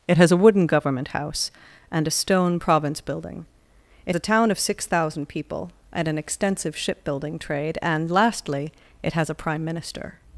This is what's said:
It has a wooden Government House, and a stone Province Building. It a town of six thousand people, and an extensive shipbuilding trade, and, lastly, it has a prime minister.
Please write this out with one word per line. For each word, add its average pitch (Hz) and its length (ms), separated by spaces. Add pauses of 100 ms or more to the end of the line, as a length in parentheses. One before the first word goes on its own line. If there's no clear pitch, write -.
It 175 100
has 175 140
a 180 60
wooden 196 300
Government 143 420
House, - 420 (400)
and 160 160
a 160 40
stone 180 480
Province 151 440
Building. 160 440 (640)
It 175 100
a 170 60
town 220 300
of 190 80
six - 280
thousand 160 420
people, 160 440 (200)
and 160 160
an 156 100
extensive 185 580
shipbuilding 151 640
trade, 151 440
and, 165 280
lastly, 170 640 (280)
it - 100
has 160 180
a 156 40
prime 160 300
minister. - 500 (240)